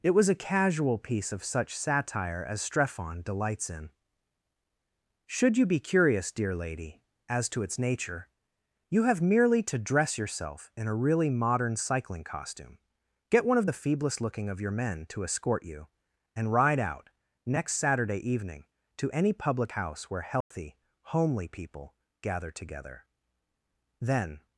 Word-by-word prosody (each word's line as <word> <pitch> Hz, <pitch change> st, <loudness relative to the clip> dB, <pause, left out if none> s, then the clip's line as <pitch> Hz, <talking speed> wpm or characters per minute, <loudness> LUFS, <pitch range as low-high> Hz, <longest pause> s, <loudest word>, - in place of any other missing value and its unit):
It 180 Hz, -, +6 dB
was 205 Hz, +1 st, +6 dB
a 195 Hz, -, +5 dB
casual 175 Hz, -12 st, +2 dB
piece 110 Hz, -1 st, -3 dB
of 100 Hz, -4 st, -7 dB
such -, -, -2 dB
satire 95 Hz, -, -1 dB
as 105 Hz, +3 st, -5 dB
Strephon 95 Hz, -, -1 dB
delights 105 Hz, +3 st, -3 dB
in. 80 Hz, -2 st, -11 dB, 1.4 s
Should 250 Hz, -2 st, +3 dB
you 260 Hz, -, +7 dB
be 175 Hz, -4 st, +2 dB
curious, 150 Hz, -, +4 dB
dear 100 Hz, -5 st, -2 dB
lady, 80 Hz, -2 st, -9 dB, 0.3 s
as 120 Hz, -1 st, +1 dB
to 120 Hz, -, -3 dB
its 100 Hz, -, -4 dB
nature, 125 Hz, -9 st, -3 dB, 0.6 s
you 215 Hz, +5 st, +4 dB
have 240 Hz, -7 st, +3 dB
merely 230 Hz, +6 st, +6 dB
to 145 Hz, -, -2 dB
dress 140 Hz, +8 st, +2 dB
yourself 85 Hz, -9 st, -6 dB
in 110 Hz, -1 st, -5 dB
a 110 Hz, -, -1 dB
really 155 Hz, +7 st, +3 dB
modern 120 Hz, -2 st, +1 dB
cycling 110 Hz, -9 st, -2 dB
costume, -, -, -11 dB, 0.5 s
get 230 Hz, +1 st, +6 dB
one 250 Hz, 0 st, +5 dB
of 215 Hz, -, +1 dB
the 165 Hz, -, +1 dB
feeblest 145 Hz, -3 st, -1 dB
looking 110 Hz, -2 st, -4 dB
of 100 Hz, 0 st, -6 dB
your 105 Hz, -1 st, -3 dB
men 105 Hz, -7 st, -3 dB
to -, -, -6 dB
escort -, -, -1 dB
you, 80 Hz, -2 st, -14 dB, 0.5 s
and 110 Hz, -1 st, -2 dB
ride 140 Hz, +5 st, +6 dB
out, 95 Hz, -, -4 dB, 0.3 s
next 145 Hz, +6 st, 0 dB
Saturday 120 Hz, -9 st, +2 dB
evening, 95 Hz, -, -4 dB, 0.3 s
to 135 Hz, -, -2 dB
any 190 Hz, +9 st, +3 dB
public 125 Hz, -, -1 dB
house 80 Hz, -8 st, -6 dB
where -, -, -4 dB
healthy, 75 Hz, -, -6 dB, 0.3 s
homely 150 Hz, -, 0 dB
people 75 Hz, -7 st, -14 dB, 0.3 s
gather 85 Hz, -3 st, -4 dB
together. -, -, -13 dB, 1.0 s
Then 110 Hz, -, -1 dB
120 Hz, 155 wpm, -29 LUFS, 95-150 Hz, 1.4 s, you